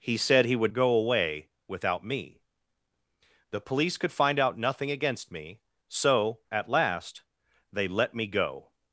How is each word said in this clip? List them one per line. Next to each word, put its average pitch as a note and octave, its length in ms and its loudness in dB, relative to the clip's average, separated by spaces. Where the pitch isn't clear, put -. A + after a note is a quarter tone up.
He A#2 140 -2
said B2+ 280 4
he B2 100 0
would A2 180 0
go B2+ 160 2
away A2 600 0
without F2+ 360 -4
me. A2 380 -8
The G#2 100 -6
police D3+ 380 -2
could F3 120 -2
find C#3+ 280 2
out B2+ 180 2
nothing C3+ 340 -2
against C#3 400 -4
me, E2 300 -14
so, A2+ 520 2
at A2 200 -4
last, A#2 500 -2
they G2 160 -2
let G#2+ 280 0
me A2+ 100 -4
go. F2 440 -2